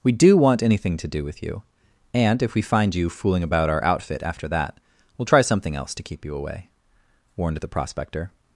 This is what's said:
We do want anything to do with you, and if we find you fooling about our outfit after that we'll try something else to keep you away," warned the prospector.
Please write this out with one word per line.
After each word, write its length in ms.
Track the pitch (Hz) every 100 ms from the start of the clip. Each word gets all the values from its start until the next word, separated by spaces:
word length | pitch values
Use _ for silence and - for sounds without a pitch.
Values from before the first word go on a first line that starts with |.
We 80 | 127
do 240 | 120 175 196
want 260 | 139 120
anything 340 | 113 104 92 82
to 100 | 78
do 160 | 76
with 200 | 71 -
you, 200 | 76 - - _ _ _ _
and 280 | 123 110 120
if 140 | 117
we 60 | 110
find 340 | - 110 104
you 140 | 87 85
fooling 340 | - 101 90
about 260 | 82 82 80
our 140 | 78
outfit 400 | 85 87 - 73
after 240 | 85 - 76
that 300 | 80 73 _ _ _ _ -
we'll 80 |
try 160 | 120 147
something 340 | 120 104 85
else 180 | 71 65
to 80 | -
keep 240 | - -
you 100 | 76
away," 360 | 71 73 85 - _ _ _ _ _ _
warned 220 | - 85 78
the 100 | -
prospector. 640 | - 67 - 67 78 85 _ _